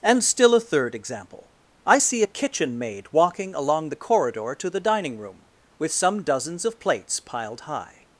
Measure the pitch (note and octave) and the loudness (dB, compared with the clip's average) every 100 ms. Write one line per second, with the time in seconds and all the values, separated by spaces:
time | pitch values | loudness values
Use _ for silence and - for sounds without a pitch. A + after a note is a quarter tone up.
0 | G#3 B3 A#3 - A#3+ A#3 A3+ D3+ B2 A2+ | 4 4 2 4 6 6 2 0 0 -6
1 | G#2 A2+ F#2+ - - _ _ _ - C4 | -10 -12 -12 -20 -20 _ _ _ 4 4
2 | - A#3+ G3+ - C#4 - D3 A#2+ A#2+ G2+ | 4 0 -2 0 -6 -2 -4 -2 -6 -8
3 | - D#3 F3 - F#3+ F3 C#3+ D#3 D#3 - | -2 2 2 0 -8 -4 0 0 -2 -10
4 | - A3+ B2+ A2 A2 - F#3 F#3+ G3+ G#3+ | 0 2 2 -4 -8 -6 -6 -2 0 0
5 | E3 A2 G#2 F2+ _ _ _ _ D#3 - | -2 -8 -14 -16 _ _ _ _ -4 0
6 | F3+ G#3 D#3 C3+ C#3+ F3 A3+ A3+ G3+ A#2 | 0 0 0 -2 -2 -6 -6 -4 -2 -2
7 | - - - B2 A2 A#2+ D#3 C#3 F2 - | -4 -10 -8 -8 -8 -12 -8 -8 -8 -20
8 | _ | _